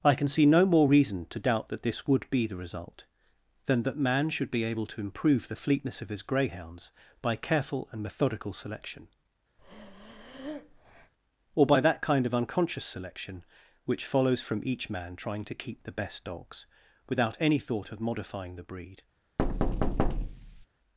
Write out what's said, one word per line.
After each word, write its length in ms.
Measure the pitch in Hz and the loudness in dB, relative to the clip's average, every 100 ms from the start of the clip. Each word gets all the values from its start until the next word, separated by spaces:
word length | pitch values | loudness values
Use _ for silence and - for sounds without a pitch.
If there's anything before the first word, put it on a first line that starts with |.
I 120 | 147 | 4
can 120 | 139 143 | 4 0
see 180 | - | 4
no 200 | 147 160 | 6 8
more 220 | 190 165 143 | 6 6 8
reason 400 | 143 120 95 82 | 6 4 -2 -8
to 100 | 110 | -4
doubt 280 | 127 110 - | 0 0 -2
that 140 | 110 | -4
this 260 | 120 - - | -4 -4 0
would 220 | 135 - | 0 2
be 160 | 131 107 | 0 0
the 100 | 92 | -4
result, 480 | 87 87 85 - - _ _ _ _ _ - | -8 -10 -12 -18 -20 _ _ _ _ _ 0
than 160 | 123 | 2
that 160 | 120 147 | 2 0
man 320 | 131 131 156 | 0 2 0
should 200 | - 127 | -2 -2
be 140 | 120 | 0
able 220 | 113 113 107 | 0 -2 -4
to 160 | - | -6
improve 460 | 101 - 156 131 - | -8 0 4 4 0
the 80 | 110 | -8
fleetness 440 | - 143 151 - | 0 0 -2 -10
of 100 | 98 | -8
his 120 | 104 | -8
greyhounds 720 | - 131 127 90 85 87 - _ - _ | -2 -2 0 -4 -12 -14 -18 _ -20 _
by 160 | 120 113 | -4 -2
careful 540 | - 160 135 139 - | 0 -2 0 -6 -6
and 100 | 110 | -8
methodical 520 | 101 - 135 110 104 | -8 -2 -2 0 -8
selection, 540 | - 104 104 - - 110 _ _ _ _ _ - 214 208 - - - - 262 269 294 - - _ - - _ _ _ _ | -8 -10 -10 -10 -14 -18 _ _ _ _ _ -20 -20 -20 -20 -20 -20 -20 -12 -10 -10 -14 -20 _ -20 -20 _ _ _ _
or 120 | - 139 | 4 6
by 160 | 139 | 6
that 180 | 147 - | 4 2
kind 240 | - 143 120 | 2 2 2
of 80 | |
unconscious 520 | 120 117 - 175 - - | 0 0 0 0 -2 -8
selection 580 | - 92 - - 92 - - _ _ | -10 -12 -12 -12 -12 -16 -20 _ _
which 220 | - 120 - | -4 -4 2
follows 340 | 139 131 123 | 2 4 2
from 220 | - 107 | 0 -4
each 240 | 131 120 - | -2 -4 -4
man 280 | 98 87 90 | -6 -6 -8
trying 280 | 117 104 | -6 -6
to 100 | 104 | -8
keep 300 | - - 107 | -10 -10 -12
the 80 | - | -10
best 320 | - 98 - | -8 -8 -8
dogs 420 | - 87 90 - - _ _ _ - | -10 -12 -12 -18 -18 _ _ _ -4
without 280 | 127 113 - | 0 0 2
any 200 | 156 151 | 2 2
thought 340 | - 113 95 | 0 -4 -4
of 80 | 101 | -6
modifying 560 | 113 107 95 101 90 90 | -4 -4 -6 -8 -10 -12
the 80 | |
breed. 380 | 87 92 87 98 _ _ _ - - - - - - - - - - - - - - _ _ | -12 -12 -14 -18 _ _ _ 0 0 2 0 4 2 4 2 2 -4 -8 -18 -20 -20 _ _